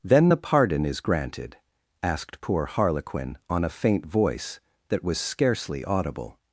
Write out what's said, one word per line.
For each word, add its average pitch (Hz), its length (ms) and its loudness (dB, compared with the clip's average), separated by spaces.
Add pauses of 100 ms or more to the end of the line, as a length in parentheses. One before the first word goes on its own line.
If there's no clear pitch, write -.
"Then 151 280 6
the 170 80 6
pardon 101 480 2
is 69 160 -4
granted?" 67 560 -4 (440)
asked - 400 -6
poor 82 240 -2
Harlequin 71 720 -2 (120)
on 87 140 0
a 82 60 -2
faint 101 360 0
voice 87 540 -2 (300)
that 101 140 -2
was 87 160 -2
scarcely 110 640 -2
audible. 73 560 -4 (140)